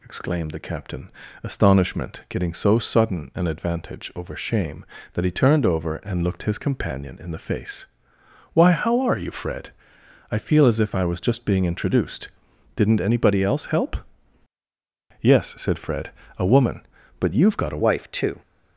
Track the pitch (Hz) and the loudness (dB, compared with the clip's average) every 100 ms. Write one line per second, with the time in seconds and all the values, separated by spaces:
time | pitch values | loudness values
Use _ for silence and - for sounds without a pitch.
0 | - - - 87 80 80 - 82 - 67 | -10 -10 -4 -4 -4 -8 -8 -8 -8 -12
1 | 95 - - - 107 - 101 98 90 85 | -12 -20 -20 -14 -10 4 6 6 4 -2
2 | 62 - - 101 87 80 101 113 - 117 | -8 -12 -8 -4 -4 0 2 2 2 2
3 | 113 90 69 - 87 76 87 85 - - | 2 -2 -6 -4 -4 -2 -4 -4 -6 -12
4 | - 90 85 76 - 113 80 90 - - | -12 -12 -10 -10 -2 -2 -2 -8 -16 -20
5 | - - 90 - 131 151 110 82 80 78 | -8 -2 -2 2 2 4 2 0 -2 -6
6 | - 87 85 85 - 104 139 135 - 67 | -4 -2 -2 -2 -4 -2 -4 -4 -4 -6
7 | 69 - 85 80 - 76 60 - - _ | -8 -12 -10 -10 -6 -6 -6 -14 -16 _
8 | _ _ _ - _ - 175 165 233 240 | _ _ _ -20 _ 4 4 4 0 0
9 | 262 110 82 - - 65 - _ _ _ | 0 -2 -4 -6 -6 -8 -12 _ _ _
10 | _ - _ 107 - 151 131 110 107 95 | _ -20 _ -6 2 6 6 4 0 2
11 | 90 87 - 113 - 95 90 85 92 120 | 0 0 -2 -2 0 2 2 0 2 2
12 | 80 - - _ _ _ _ - 104 110 | 0 -8 -14 _ _ _ _ -2 2 2
13 | 92 120 110 98 95 143 - 170 269 - | 2 2 4 4 0 0 -2 -2 -2 -6
14 | - _ _ _ _ _ _ _ _ _ | -8 _ _ _ _ _ _ _ _ _
15 | _ _ 113 131 - - - 85 - 71 | _ _ 4 4 2 -6 -4 -2 -4 -6
16 | - - - - 92 131 120 - _ _ | -8 -16 -20 -4 2 4 2 -2 _ _
17 | _ _ 90 95 202 - 76 76 110 82 | _ _ 0 4 2 2 -4 0 0 0
18 | - - 110 - _ _ _ | -4 -4 -4 -6 _ _ _